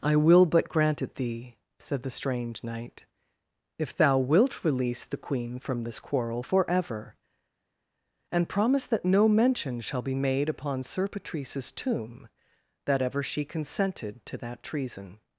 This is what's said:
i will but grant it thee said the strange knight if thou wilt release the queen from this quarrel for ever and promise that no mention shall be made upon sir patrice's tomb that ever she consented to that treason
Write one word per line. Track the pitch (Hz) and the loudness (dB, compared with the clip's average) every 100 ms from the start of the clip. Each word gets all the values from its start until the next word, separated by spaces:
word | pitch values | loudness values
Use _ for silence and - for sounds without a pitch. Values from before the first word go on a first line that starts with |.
i | 147 | 4
will | 151 156 175 180 | 4 8 8 8
but | 165 - | 4 2
grant | 160 151 147 | 2 2 0
it | 135 | -4
thee | - 120 117 123 _ _ _ | -4 -4 -4 -10 _ _ _
said | - 135 | -6 -4
the | 127 | -4
strange | - 139 127 120 113 | -4 -2 -2 -4 -6
knight | 117 113 120 - _ _ _ _ _ _ _ - | -6 -6 -8 -14 _ _ _ _ _ _ _ -8
if | 151 | -6
thou | - 151 135 | 2 4 4
wilt | 131 160 262 - | 4 4 4 0
release | 165 131 123 123 | -2 0 0 -2
the | - 143 | -6 -8
queen | - 131 120 123 | -4 -4 -2 -8
from | - 120 | -4 -4
this | 113 - | -4 -8
quarrel | - 139 117 117 | -2 -2 0 -4
for | 123 190 - | 2 2 4
ever | 180 175 107 107 _ _ _ _ _ _ _ _ _ _ _ _ | 0 0 -8 -8 _ _ _ _ _ _ _ _ _ _ _ _
and | 175 170 | -2 0
promise | 202 226 269 - | 0 2 2 2
that | 220 | 0
no | 180 190 214 | 4 4 6
mention | 214 247 254 135 120 | 4 4 2 -4 -4
shall | - 131 | -4 -4
be | 120 135 | -2 0
made | 135 131 147 | 0 0 0
upon | 147 143 131 | -2 -4 -4
sir | 127 - | -4 -4
patrice's | 196 202 - 151 135 139 - | -4 -6 -6 -6 -4 -4 -4
tomb | - 262 175 113 - - _ _ _ _ _ - | -4 -2 -2 -4 -12 -20 _ _ _ _ _ -2
that | 139 | 0
ever | 127 139 | 2 -2
she | 135 - | -4 -4
consented | 143 165 151 - 196 - 104 110 | -4 -4 -4 0 -2 -2 -8 -10
to | - 123 | -12 -8
that | 120 120 | -8 -10
treason | - 151 131 - 98 104 _ | -8 -6 -6 -8 -14 -16 _